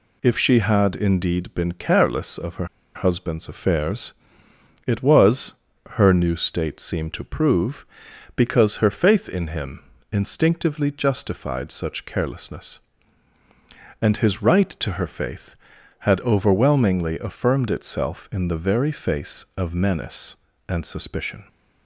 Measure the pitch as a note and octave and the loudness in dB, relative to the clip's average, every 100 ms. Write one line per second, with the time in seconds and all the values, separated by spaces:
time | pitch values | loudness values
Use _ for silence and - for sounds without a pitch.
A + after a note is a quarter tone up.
0 | _ _ C3 - - A#2+ G2+ G#2 G2+ F#2 | _ _ 0 2 2 2 4 2 2 0
1 | G2+ F#2+ F2+ F2+ F2+ - F2 E2+ - E3+ | 0 2 2 -2 -4 -4 -4 -4 -2 2
2 | D2+ B1+ - - E2+ - - _ _ - | 2 0 -6 -6 -8 -6 -10 _ _ -2
3 | F#2 F2+ - D#2+ - - G2 D#2+ D2+ G#2+ | -2 0 -6 -8 -10 -4 0 0 0 -4
4 | - _ _ _ _ _ _ _ - A2+ | -6 _ _ _ _ _ _ _ -4 -2
5 | B2+ D3+ G2+ B2+ - _ _ _ - - | 4 6 6 4 -2 _ _ _ -12 4
6 | G2+ F2+ F2 E2+ - - D#2+ - - E2+ | 4 6 2 0 -4 -2 -4 -4 -4 -4
7 | D#2+ - - - D#3 F#2 G#2 D3 - - | -6 -8 -10 -2 2 2 0 -4 -18 -20
8 | - - - - A#2+ C3 A2 - G3+ - | -20 -20 -12 -2 0 4 2 4 0 4
9 | F#3+ G#3+ - F2+ E2 D#2+ C#2 D2 - _ | 2 2 0 -6 -4 -6 -8 -12 -20 _
10 | _ G2+ G2 - E3 E3+ D#3+ D3 C#3+ C#3+ | _ -2 -2 0 0 2 -2 -2 -4 0
11 | C#3 C3 - - - B1+ C#2+ - E2 - | -2 -2 -6 -8 -6 -6 -6 -6 -6 -8
12 | - - D2+ A#1+ - D2 - - _ _ | -6 -4 -4 -6 -10 -8 -8 -8 _ _
13 | _ _ _ _ _ _ _ - - - | _ _ _ _ _ _ _ -20 -20 0
14 | A2 G#2 A2 F#2+ G2+ F#3+ F#3+ - - E2+ | 0 2 0 2 4 4 2 -2 -6 -4
15 | F#2 - B1+ C#2 - - _ - _ _ | -6 -4 -8 -8 -16 -20 _ -20 _ _
16 | - F#2 - G#2 G#2 F#2+ C3+ C#3+ A2 F#2 | 0 0 2 2 4 4 4 4 2 2
17 | E2 D#2+ G2 - B2 C3+ A2+ D#2+ - - | -2 -4 -8 -2 0 0 0 -2 -4 -2
18 | C#2 - - G2 F2 E2 F2+ A2 C#3+ D3+ | -4 -6 -8 -4 -2 -2 0 0 0 -4
19 | - D2+ - - - - F2+ F2 G2 E2+ | -4 -2 -4 -6 -6 -4 -4 0 0 0
20 | A#1 - - - _ _ - F2 - - | -4 -4 -6 -8 _ _ -6 -6 -4 -8
21 | - - - - - _ _ _ | -6 -6 -8 -10 -20 _ _ _